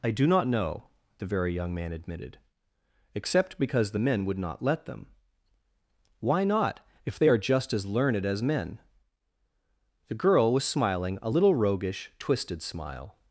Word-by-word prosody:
"I 115 - +1
do 135 +5 +2
not 180 0 +4
know," 115 -5 -2 0.3
the - - -7
Very 90 -2 -1
Young 90 0 -4
Man 85 -1 -6
admitted. 80 -5 -11 0.7
"Except 185 - 0
because 125 -7 +1
the 105 - -3
men 110 -4 +1
would 95 0 -3
not 90 -4 -6
let - - -1
them." - - -13 1.1
"Why 175 +7 +1
not, 210 +2 +1 0.2
if - - -7
they 155 - +7
are 120 - +6
just 130 +4 0
as 100 -3 -2
learned 110 -1 0
as 100 +1 -2
men?" 145 +3 -2 1.3
The 110 - -6
girl 115 - +5
was 135 +1 +2
smiling 95 -8 -1
a 115 - -4
little 180 - +5
roguish, 100 -4 -1
twisted - - -2
smile. 75 -5 -10
110 Hz, 160 wpm, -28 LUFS, 95-135 Hz, 1.3 s, they